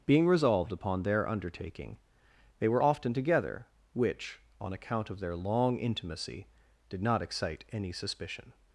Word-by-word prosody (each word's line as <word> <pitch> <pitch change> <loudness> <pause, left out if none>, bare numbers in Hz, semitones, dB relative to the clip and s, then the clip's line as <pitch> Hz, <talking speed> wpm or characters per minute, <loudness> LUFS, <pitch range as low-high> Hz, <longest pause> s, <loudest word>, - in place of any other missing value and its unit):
Being 155 +4 +7
resolved 155 - +5
upon 95 +1 -2
their 105 +2 +2
undertaking, 90 -6 -7 0.6
they 110 - +3
were 125 +5 +5
often 145 -4 +4
together, 145 +2 +1 0.3
which, - - -1 0.2
on 95 - -7
account 110 +3 -4
of 95 - -9
their 85 -2 -4
long 115 +7 +2
intimacy, 105 -8 -5 0.4
did 95 - -7
not 115 -1 +3
excite - - -4
any 100 -5 -5
suspicion. - - -7
110 Hz, 145 wpm, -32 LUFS, 95-125 Hz, 0.6 s, Being